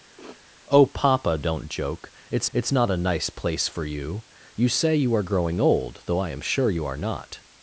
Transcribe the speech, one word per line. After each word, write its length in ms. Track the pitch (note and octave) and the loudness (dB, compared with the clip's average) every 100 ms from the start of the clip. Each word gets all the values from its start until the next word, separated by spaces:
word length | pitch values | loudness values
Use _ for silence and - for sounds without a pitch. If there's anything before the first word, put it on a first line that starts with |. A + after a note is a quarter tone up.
| - - - - - - - | -20 -20 -20 -20 -20 -20 4
'Oh, 160 | C#3+ | 6
papa, 520 | C#3 - C#3 C3 - D#2+ | 6 4 2 4 2 0
don't 320 | D#2+ D#2+ C#2 | 0 -4 -6
joke. 420 | - C#2+ D#2+ - - - | -4 -4 -6 -12 -20 -6
It's 220 | A#2+ - | -4 -2
it's 220 | B2 - | -4 0
not 180 | C3+ A#2 | 0 2
a 60 | F2+ | 0
nice 320 | F2+ E2+ - | 0 -2 -4
place 400 | - F#2 E2+ - | -4 -4 -2 -4
for 160 | - | -4
you. 380 | D#2 D2 C#2 G2+ - - - - | -6 -6 -6 -8 -10 -20 -14 0
You 120 | A#2+ | 0
say 280 | - D#3+ D#3 | 2 2 2
you 160 | B2+ | 2
are 80 | A2+ | 0
growing 380 | F#2 G2 E2+ F2 | 2 0 0 2
old, 420 | D3+ F2 B1 A#1+ - | 2 2 0 -10 -4
though 120 | F2 | -2
I 120 | F2+ | -2
am 100 | C#2 | -6
sure 300 | - - B2 | -4 0 0
you 140 | E2+ | 0
are 120 | D2 C#2 | -4 -4
not.' 440 | G#2 E2 - - - - | -4 -6 -10 -18 -20 -20